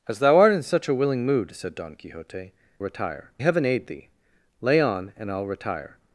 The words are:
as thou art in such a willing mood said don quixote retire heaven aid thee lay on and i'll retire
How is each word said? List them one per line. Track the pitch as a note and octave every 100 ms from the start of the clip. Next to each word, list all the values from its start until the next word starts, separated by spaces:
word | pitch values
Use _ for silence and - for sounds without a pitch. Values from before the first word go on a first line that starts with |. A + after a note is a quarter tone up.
| -
as | G#2+
thou | C#3 E3
art | G#3+
in | G3
such | C3 E3+ -
a |
willing | C3 C#3 C3 B2
mood | C#3 F#2+
said | - F#2
don | D#2 E2
quixote | D2 F2+ E2 E2 F#2 F#2 _ _ _
retire | G2 - F#2+ C#2+ - -
heaven | D3 E3+
aid | C3 B2+
thee | - C#2+ _ _ _ _ _ _
lay | B2 D#3
on | C#3 F#2 F#2+
and | - G#2
i'll | F#2+
retire | G2+ F#2+ G#2+ E2+ C#2+ - _